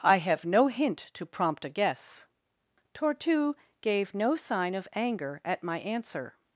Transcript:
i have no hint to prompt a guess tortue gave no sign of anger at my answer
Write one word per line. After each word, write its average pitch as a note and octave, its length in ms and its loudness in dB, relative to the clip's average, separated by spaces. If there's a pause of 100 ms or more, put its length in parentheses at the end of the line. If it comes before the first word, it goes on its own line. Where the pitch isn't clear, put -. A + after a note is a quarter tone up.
i G3 140 8
have E3 280 0
no G3 220 6
hint B3 300 0 (160)
to E3 140 -10
prompt D#3+ 360 -2
a D3 60 -8
guess D#3+ 560 -2 (680)
tortue D4 600 0 (280)
gave G3+ 340 0
no A3 200 2
sign F#3 380 -2
of F#3+ 200 -6
anger F#3+ 520 -4
at F3 160 -2
my E3+ 180 -4
answer G#3 560 -6 (200)